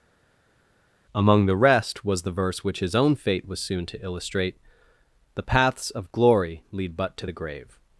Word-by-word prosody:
Among 105 0 +5
the 95 -1 +2
rest 130 -5 +4
was 95 -4 -1
the 95 - -5
verse 95 0 -3
which 100 -1 -4
his 95 +1 -3
own 145 +5 +5
fate 100 -9 -2
was 95 - -7
soon 90 -3 -4
to 95 - -12
illustrate, 90 +1 -4 0.8
"The - - -5
paths 130 0 +2
of 95 -6 -10
glory 100 -9 +3
lead 95 -5 -7
but 95 -1 -5
to - - -9
the 90 -2 -7
grave." 75 -3 -12
95 Hz, 175 wpm, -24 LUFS, 90-105 Hz, 0.8 s, Among